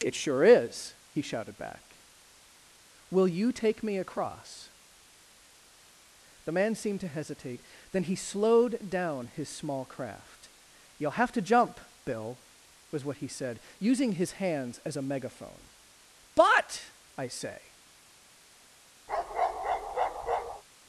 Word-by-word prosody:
"It - - -1
sure - - +1
is," 485 +1 +7 0.2
he - - -2
shouted - - -7
back. - - -13 1.1
"Will 185 +1 +6
you 195 +8 +1
take 220 -3 0
me 205 -3 -1
across?" 180 - -7 1.7
The - - -4
man 195 +6 +3
seemed 210 -3 -4
to 190 - -5
hesitate. 145 -6 -9 0.3
Then 190 -1 +1
he 190 +2 -2
slowed 230 +3 +3
down 165 -10 -3
his 150 +1 -9
small 140 -4 -6
craft. - - -13 0.5
"You'll 150 +8 -2
have 245 0 +4
to 235 -2 -1
jump, 235 +4 +4 0.2
Bill," 115 +3 -7 0.5
was 150 -4 -5
what 145 -3 -6
he 140 - -8
said, 120 -4 -7 0.2
using 250 +1 +3
his 180 -1 -1
hands 150 -11 -3
as 155 - -7
a 145 - -4
megaphone. 135 -2 -8 0.6
"But, 360 +9 +6 0.3
I - - -5
say!" - - -10
185 Hz, 120 wpm, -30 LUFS, 145-220 Hz, 1.7 s, is